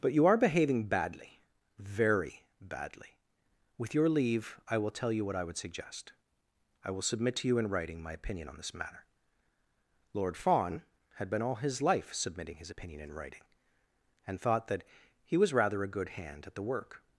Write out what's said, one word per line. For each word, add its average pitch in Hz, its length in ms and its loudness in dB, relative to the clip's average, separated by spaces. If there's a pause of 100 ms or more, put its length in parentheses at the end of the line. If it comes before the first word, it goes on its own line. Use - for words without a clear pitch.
"But 135 120 2
you 151 120 8
are 202 120 8
behaving 147 500 4
badly, 87 560 -2 (340)
very 101 720 2 (120)
badly." 73 600 -12 (580)
"With 117 160 -4
your 151 160 4
leave 120 580 2
I 113 120 2
will 107 100 2
tell 117 220 -2
you 110 120 2
what 98 120 -2
I 90 80 0
would 85 160 -6
suggest. - 540 -12 (720)
I - 60 -4
will 95 140 -4
submit 120 340 0
to - 100 -2
you 123 120 6
in 110 100 0
writing 82 320 -2
my 80 100 -6
opinion 80 380 -6
on 71 120 -14
this - 180 -10
matter;" - 300 -10 (1080)
Lord 92 240 0
Fawn 135 460 0 (320)
had 98 160 -6
been 110 100 0
all 123 140 -2
his 127 260 -4
life 151 320 0
submitting 82 440 -8
his 85 120 -16
opinion 85 320 -12
in 73 140 -12
writing, 73 300 -12 (840)
and 95 140 -6
thought 113 260 0
that 95 160 -2 (400)
he - 140 0
was 185 160 4
rather 104 280 4
a 101 140 -4
good 95 140 -2
hand 73 360 -12
at - 100 -16
the 98 80 -6
work. 113 380 -6 (180)